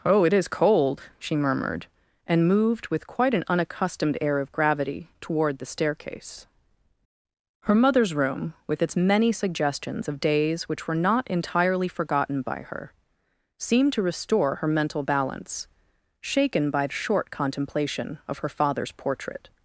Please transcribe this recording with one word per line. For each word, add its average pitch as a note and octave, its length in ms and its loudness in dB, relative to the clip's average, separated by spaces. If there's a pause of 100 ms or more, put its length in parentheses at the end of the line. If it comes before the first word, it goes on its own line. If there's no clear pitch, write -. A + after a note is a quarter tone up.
"Oh, G3 200 4
it E3+ 100 6
is F#3+ 140 4
cold," D#3 560 2 (160)
she - 160 -4
murmured, C3+ 500 0 (400)
and E3+ 220 4
moved A3 400 2
with - 200 -4
quite B3+ 260 0
an F#3 140 0
unaccustomed F3 720 0
air D3 200 0
of C#3 120 -6
gravity D3+ 580 0 (120)
toward D3+ 380 0
the C3 60 -8
staircase. - 800 -6 (1200)
Her G#3 100 4
mother's A#3+ 400 4
room, D3 400 -2 (100)
with D#3 160 -2
its E3 140 -2
many G3+ 360 4
suggestions D#3+ 760 -4
of C#3+ 120 -6
days D#3 480 0
which - 200 -6
were D#3+ 80 -2
not G3 340 0
entirely F#3 580 0
forgotten C#3+ 540 -2
by - 220 -6
her, - 300 -12 (680)
seemed C4+ 340 2
to A3+ 80 0
restore F3 540 0
her - 120 -2
mental D3+ 360 0
balance, C#3 640 -2 (520)
shaken F3+ 520 0
by C#3+ 200 0
short - 380 -2
contemplation C#3+ 960 -4
of - 140 -8
her D3+ 80 -4
father's C#3+ 440 0
portrait. - 580 -8 (140)